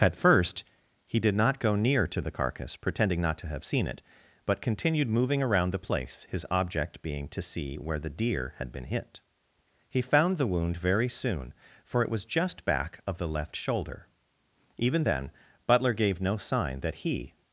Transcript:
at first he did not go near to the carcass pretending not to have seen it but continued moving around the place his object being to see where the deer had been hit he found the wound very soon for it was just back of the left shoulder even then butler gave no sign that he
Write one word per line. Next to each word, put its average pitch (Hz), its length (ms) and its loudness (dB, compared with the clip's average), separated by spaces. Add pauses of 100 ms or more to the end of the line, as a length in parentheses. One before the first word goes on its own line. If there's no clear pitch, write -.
at 92 140 4
first 127 480 4 (420)
he - 140 0
did 101 160 4
not 117 240 2
go 107 160 2
near 110 320 2
to - 140 -4
the 80 100 -4
carcass - 440 -4
pretending 90 460 0
not 82 180 0
to - 80 -8
have 73 160 -4
seen 123 220 -2
it 64 160 -6 (440)
but 101 160 0
continued 143 480 0
moving 127 320 2
around 95 300 2
the 90 140 -4
place - 440 -4
his 90 200 -4
object 87 520 -2
being 73 260 -4
to - 140 -6
see 71 340 -6
where 76 240 -4
the 76 100 -4
deer 76 480 -4
had 64 140 -6
been 64 140 -10
hit 98 340 -6 (720)
he 127 120 0
found 165 360 2
the 139 100 2
wound 85 300 2
very 95 320 2
soon 78 440 -4 (320)
for 120 160 0
it 113 80 0
was 110 160 -2
just - 400 -4
back 76 400 -2
of 90 140 -4
the 87 80 -2
left 76 280 -4
shoulder - 520 -4 (680)
even 139 260 2
then 71 300 0 (360)
butler 123 260 4
gave 98 280 2
no 95 160 2
sign 76 440 -2
that 80 160 -2
he 92 380 -4 (180)